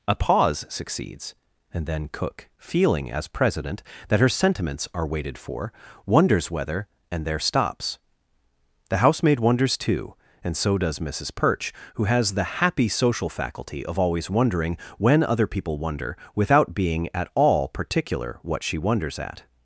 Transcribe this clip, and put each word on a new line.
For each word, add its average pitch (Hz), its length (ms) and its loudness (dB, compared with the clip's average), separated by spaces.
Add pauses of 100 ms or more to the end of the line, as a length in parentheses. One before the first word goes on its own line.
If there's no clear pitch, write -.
A 101 80 2
pause 151 520 2
succeeds; - 680 -10 (360)
and 82 140 -4
then 76 260 -4
Cook, - 460 -6
feeling, 82 540 0
as 73 160 -4
president, 80 560 -2 (240)
that 107 120 2
her 127 100 6
sentiments 87 680 0
are 85 100 -2
waited 71 320 -6
for, 67 340 -8 (360)
wonders 113 420 4
whether, 80 380 -4 (240)
and 85 120 -4
there 78 160 -2
stops. - 600 -4 (920)
The - 80 2
housemaid 147 420 4
wonders 123 380 2
too, - 380 -2 (280)
and 85 140 -4
so 98 220 2
does 82 200 -2
Missus 78 300 -6
Perch, - 420 -2 (240)
who 110 100 0
has 113 280 0
the 95 260 -4
happy 175 280 2
social 110 420 0
faculty 64 560 -8
of 85 140 -4
always 85 280 0
wondering 92 480 0 (220)
when 143 260 4
other 113 240 2
people 80 300 -4
wonder, 71 400 -6 (160)
without 131 400 4
being 82 400 0
at 90 220 -4
all 107 320 4
particular 67 720 -4
what 82 220 -4
she - 160 -4
wonders 82 400 -2
at. - 240 -10 (220)